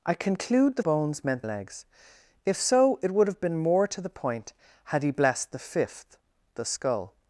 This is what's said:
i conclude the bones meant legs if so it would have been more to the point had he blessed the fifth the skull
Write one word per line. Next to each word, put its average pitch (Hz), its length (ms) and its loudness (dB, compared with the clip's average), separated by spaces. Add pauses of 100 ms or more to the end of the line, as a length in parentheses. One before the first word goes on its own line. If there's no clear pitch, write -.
i 170 80 0
conclude 247 600 0
the 226 80 -2
bones 151 460 0
meant 127 220 -2
legs 101 400 -8 (580)
if 190 120 0
so 262 460 4
it 190 100 0
would 202 160 4
have 190 120 -6
been 170 180 -2
more 175 300 4
to - 120 -10
the 180 100 -10
point 117 440 -6 (320)
had 147 160 -2
he 147 80 2
blessed 131 420 0
the 135 60 -10
fifth - 600 -6 (360)
the 117 100 -8
skull 110 520 -4 (140)